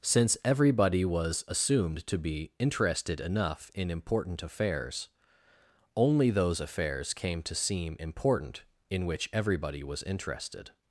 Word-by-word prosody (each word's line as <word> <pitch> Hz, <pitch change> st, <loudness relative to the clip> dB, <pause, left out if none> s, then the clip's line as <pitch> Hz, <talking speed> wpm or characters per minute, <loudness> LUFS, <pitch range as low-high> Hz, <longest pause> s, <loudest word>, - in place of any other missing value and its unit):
"Since 120 Hz, -1 st, +6 dB
everybody 120 Hz, -9 st, +5 dB
was 85 Hz, -2 st, 0 dB
assumed 85 Hz, -, +2 dB
to 100 Hz, -, -1 dB
be 80 Hz, -1 st, -5 dB
interested 135 Hz, +4 st, 0 dB
enough 100 Hz, +5 st, -2 dB
in 95 Hz, -3 st, -3 dB
important 90 Hz, +1 st, -3 dB
affairs, -, -, -3 dB, 0.9 s
only 130 Hz, +2 st, +6 dB
those 90 Hz, -5 st, +2 dB
affairs -, -, -3 dB
came 85 Hz, -3 st, -4 dB
to -, -, -5 dB
seem 85 Hz, -2 st, -1 dB
important 80 Hz, -1 st, -1 dB, 0.3 s
in 95 Hz, -2 st, -2 dB
which 85 Hz, -3 st, -2 dB
everybody 85 Hz, -10 st, -1 dB
was 70 Hz, +1 st, -6 dB
interested." 95 Hz, 0 st, -7 dB
90 Hz, 125 wpm, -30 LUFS, 80-110 Hz, 0.9 s, Since